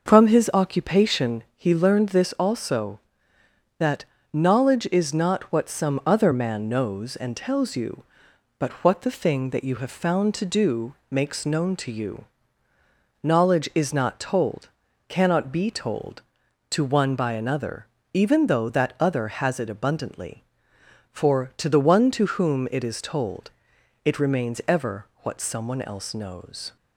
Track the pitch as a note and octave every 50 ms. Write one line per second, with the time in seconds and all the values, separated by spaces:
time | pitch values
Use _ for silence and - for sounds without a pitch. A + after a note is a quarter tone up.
0 | _ - G#3+ A3 A3+ G#3+ A3 A#3+ A3 - - G3 F#3+ - - F3+ - - D#3+ G3
1 | G#3+ - - - C#3+ A#2+ A#2 A2+ - _ _ _ - F3 E3+ E3 E3+ F#3+ G3+ G#3
2 | G#3+ G3 F#3+ F3+ F3+ - - - F3+ G3 A#3 - - - C#3+ A2+ G#2+ G2+ G2+ -
3 | _ _ _ _ _ _ _ _ _ _ _ _ _ _ _ _ E3 D3+ C#3+ -
4 | - _ _ _ _ _ - D3+ D#3+ F3+ G3+ A#3+ C4+ C4+ C4+ A#3 - - - F3+
5 | E3+ C#3 C#3+ D#3+ E3 F3+ F#3+ - - - - D#3 - - - - E3 D3 C#3 C3
6 | - D#3 G3 A3 A3+ F3 C3+ B2 A#2+ A#2 A2 G#2 G#2+ A2 A#2+ B2+ C3 G#2+ G2 G2
7 | A2 B2+ - - B2+ B2 A#2 - - - C4+ C#4 C4+ - - B2+ A2+ G#2 - -
8 | - _ _ _ _ _ _ _ _ _ _ _ C3+ B2+ - - - F3 F#3+ -
9 | - B3+ - - - F3 C#3+ C3 C3 C3 B2+ - - C3+ B2+ A#2+ C3 B2 - -
10 | - E3+ F3 F#3+ G3+ G#3+ G3+ - G#3 F3+ - G#3 G#3+ E3 A#2 A2+ A2+ A#2+ - _
11 | _ _ C3+ C3+ C#3 C#3 - - - D3 D3+ D#3+ E3+ F#3 F#3 - - B2+ A2+ G#2+
12 | G#2+ F#2+ - - A2+ _ _ _ _ _ _ _ _ _ _ _ _ _ _ _
13 | _ _ _ _ - D3 E3 E3+ F3+ F#3 F3+ D#3+ D3 - _ E3 D3+ C3 D3 C#3+
14 | C3 A#2 - _ - - - F#3+ D#3 A2+ - - - _ _ _ _ _ _ _
15 | _ _ - F#3 F#3 F#3 F3 D#3 - C3+ C3+ E3 F#3+ A3+ - - - A#2 G#2+ -
16 | - - - - _ _ _ _ _ _ _ _ _ _ - - D3 B2+ C#3 D3
17 | C#3 C3+ C3+ B2 B2+ A#2 A2+ A2 A2+ B2 C#3+ D3 A#2 F2+ - - - _ _ _
18 | _ _ - F#3 G#3 G#3 C#4+ D#4+ D#4 B3 D3+ A#2 A2+ A#2 A#2 C3+ B2+ - - -
19 | D#3 F#3 E3 C3 A2 G#2+ - - C#3 C3 B2 - A#2+ G#2+ G#2 G#2 - C3+ D#3+ D#3
20 | C3 G#2+ - - F#2 - - - _ _ _ _ _ _ _ _ _ _ - _
21 | _ _ _ - - D3 C#3 C3 B2+ B2+ _ - - D3+ C#3 D3 C#3 D#3 F3+ G#3
22 | B3 C4 - - G#3+ F3+ - - F#3 D#3+ C#3+ C3 C3 - - C3+ A#2+ A#2 A2 -
23 | - - - D3+ B2 G2 F2 - _ - _ _ _ _ _ _ _ _ _ _
24 | _ D3+ C#3+ - D3 C#3 C3+ B2+ A#2+ A#2+ A#2+ - - - F3 E3 C3 A2 G2 G2+
25 | - _ _ _ _ A2 - - - - - A#2 A2+ A#2 B2+ C3 - - G#2 G2
26 | - - - A2 G#2 F#2+ F2+ F2 - - - - - - _ _ _ _ _